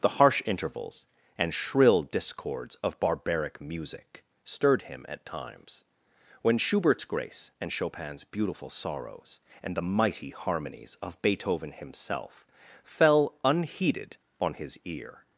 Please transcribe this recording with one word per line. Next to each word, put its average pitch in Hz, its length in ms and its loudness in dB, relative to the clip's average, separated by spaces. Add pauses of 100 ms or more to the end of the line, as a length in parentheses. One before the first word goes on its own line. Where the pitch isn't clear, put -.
The - 200 2
harsh 139 280 8
intervals 73 600 -4 (300)
and 82 160 0
shrill 117 500 6
discords - 840 -4
of 87 160 -4
barbaric 82 600 0
music - 640 -10 (200)
stirred - 380 2
him - 260 -14
at - 160 -12
times - 580 -12 (580)
when 117 160 4
Schubert's 165 480 4
grace, - 460 -6 (100)
and 87 80 -4
Chopin's 78 540 -6
beautiful 90 480 -4
sorrows, 62 680 -8 (200)
and 90 140 -6
the 87 80 0
mighty 95 480 2
harmonies 67 720 -4
of - 180 -10
Beethoven 87 520 0
himself, - 760 -8 (380)
fell 151 580 4
unheeded 160 760 0 (240)
on 82 140 0
his - 300 -10
ear. 69 400 -10 (120)